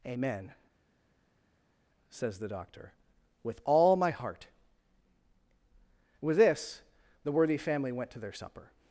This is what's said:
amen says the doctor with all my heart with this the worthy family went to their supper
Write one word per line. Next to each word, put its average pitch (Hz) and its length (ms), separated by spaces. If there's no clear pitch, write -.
amen 123 480
says 104 300
the 107 80
doctor - 460
with 113 200
all 165 320
my 180 140
heart 120 380
with 156 180
this - 440
the 147 80
worthy 156 260
family 139 340
went 123 200
to 123 80
their 104 120
supper - 400